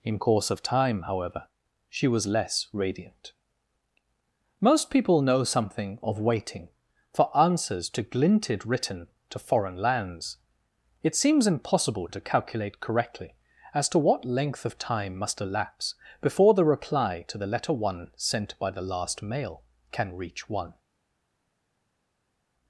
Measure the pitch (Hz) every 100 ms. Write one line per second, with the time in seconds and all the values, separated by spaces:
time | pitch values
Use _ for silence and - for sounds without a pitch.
0 | 117 107 - 107 - 104 - 127 131 104
1 | 85 95 87 - - _ _ _ _ -
2 | 139 117 95 107 98 - - 104 95 95
3 | 87 _ - _ _ _ _ _ _ _
4 | _ _ _ _ _ _ 214 311 - 269
5 | 214 165 135 131 123 127 101 - 101 104
6 | 110 104 110 113 - 95 - _ _ _
7 | _ - 143 143 170 175 - 92 - -
8 | 107 123 160 214 208 104 110 123 - 92
9 | 87 _ _ - - 123 95 90 110 127
10 | 95 85 - - _ _ _ _ _ _
11 | 160 - 277 302 208 151 - 185 - 101
12 | 85 98 - 127 - 113 101 - - 117
13 | 117 - 85 _ _ _ - 147 143 175
14 | 156 277 131 123 147 123 120 - - 110
15 | 98 92 101 - 98 104 101 _ - -
16 | - - 139 - 202 196 156 139 - 143
17 | 110 87 - 107 98 117 - 135 104 87
18 | 87 - - 117 101 - 95 95 92 92
19 | 87 - 104 131 113 80 _ _ _ -
20 | 104 90 87 - - 101 85 - _ _
21 | _ _ _ _ _ _ _ _ _ _
22 | _ _ _ _ _ _